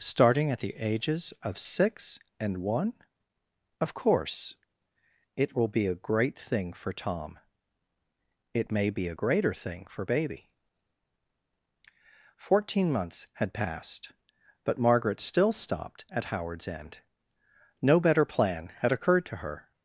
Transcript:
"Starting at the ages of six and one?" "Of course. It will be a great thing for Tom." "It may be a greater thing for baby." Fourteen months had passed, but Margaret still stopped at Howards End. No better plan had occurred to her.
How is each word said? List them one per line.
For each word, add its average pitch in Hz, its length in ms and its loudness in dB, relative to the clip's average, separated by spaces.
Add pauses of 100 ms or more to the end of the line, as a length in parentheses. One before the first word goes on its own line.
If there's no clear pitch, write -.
"Starting 135 460 4
at 127 120 -4
the 98 160 -6
ages 113 540 -2 (120)
of 98 160 -4
six - 580 2 (220)
and 98 180 -2
one?" 117 360 -2 (840)
"Of - 140 0
course. - 600 0 (800)
It 135 180 0
will 117 140 2
be 107 180 2
a 92 80 0
great 110 440 0
thing 92 340 -2
for - 220 -8
Tom." 85 440 -6 (1160)
"It 113 180 -2
may 104 160 2
be 101 200 -4
a 82 60 -6
greater 120 440 0
thing 87 320 -12
for - 180 -8
baby." 135 480 -4 (1800)
Fourteen 196 560 0
months 92 440 -4
had 104 180 -2
passed, - 580 -6 (540)
but - 120 0
Margaret 120 440 2
still 208 320 2
stopped - 560 -4
at 117 160 -4
Howards 85 420 -6
End. 78 320 -12 (840)
No 151 200 6
better 156 240 6
plan 90 540 0
had 123 120 2
occurred 180 360 2
to 101 100 -8
her. 76 320 -8 (140)